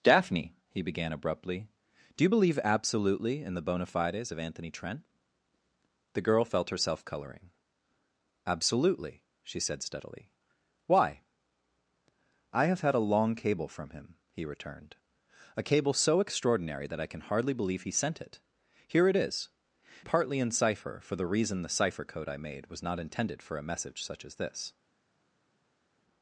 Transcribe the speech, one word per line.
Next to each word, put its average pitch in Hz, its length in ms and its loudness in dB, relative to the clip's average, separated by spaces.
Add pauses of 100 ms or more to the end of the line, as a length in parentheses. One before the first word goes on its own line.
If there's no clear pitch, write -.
"Daphne," 120 520 4 (160)
he 101 100 -4
began 82 320 -4
abruptly, 90 540 -4 (500)
"Do 139 60 4
you 180 60 6
believe 190 320 4
absolutely 110 840 2
in 92 100 -4
the 85 80 -4
bona 90 240 0
fides 87 460 -2
of 80 80 -6
Anthony 82 320 -8
Trent?" 104 340 -8 (1080)
The 107 80 -2
girl 110 240 4
felt 90 240 0
herself - 340 -2
coloring. 73 460 -12 (960)
"Absolutely," 92 760 0 (200)
she - 160 -8
said 73 240 -4
steadily, - 480 -12 (540)
"Why?" 123 380 2 (1300)
"I 131 120 4
have 175 140 2
had 143 160 2
a 110 100 4
long 110 300 4
cable 95 320 -2
from 73 220 -12
him," 73 260 -16 (160)
he 82 140 -6
returned. 73 500 -12 (600)
"A 113 60 -4
cable 143 280 2
so 160 300 4
extraordinary 82 680 0
that 78 140 -4
I 80 40 -2
can 80 140 -12
hardly 120 340 0
believe 92 300 0
he 92 80 -4
sent - 300 -2
it. - 180 -14 (480)
Here 175 200 4
it 190 100 4
is. - 320 -2 (500)
Partly 143 400 0
in 120 100 0
cipher 110 520 0
for - 140 -6
the 87 100 -2
reason 104 340 0
the 80 80 -4
cipher 92 380 0
code 78 220 -8
I 71 100 -6
made 73 300 -10
was 95 140 -12
not 87 160 -2
intended 85 440 -4
for 78 160 -6
a 73 100 -8
message 82 340 -8
such - 220 -12
as 71 120 -16
this. - 360 -8 (1500)